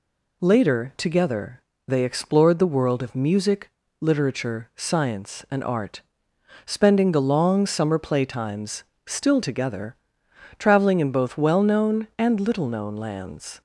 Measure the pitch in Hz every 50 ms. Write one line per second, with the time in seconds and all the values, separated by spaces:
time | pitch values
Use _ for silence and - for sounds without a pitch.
0 | _ _ _ _ _ _ _ _ 180 175 202 254 254 160 127 113 117 131 _ -
1 | - 180 156 175 180 151 123 104 - - 123 - _ _ _ _ _ - 131 131
2 | 127 123 - - - _ 151 151 156 170 175 165 185 180 143 135 127 123 123 120
3 | 131 110 - 131 135 151 185 202 180 202 202 202 - _ _ _ _ _ _ _
4 | 160 156 156 147 147 135 127 - - 120 113 113 113 _ _ - - - - 165
5 | 147 127 110 98 98 - - - - _ 139 139 - - 123 113 101 92 - -
6 | _ _ _ _ _ _ _ _ _ _ - - _ - - - 214 202 202 196
7 | 190 190 165 147 135 135 143 151 170 180 190 196 202 196 - - 156 151 160 156
8 | - - 170 139 135 - - 123 113 107 101 104 107 104 - - - _ _ _
9 | _ - - - - 277 285 262 - 139 113 - 127 131 101 98 101 117 - _
10 | _ _ _ _ _ _ _ - - - - _ - 214 208 202 202 196 190 175
11 | 151 139 127 135 127 123 - - 147 156 165 190 208 208 208 214 220 220 214 220
12 | 220 - _ - 226 240 233 196 202 226 233 196 156 120 117 110 104 104 104 107
13 | 110 110 101 95 95 90 82 76 - - - -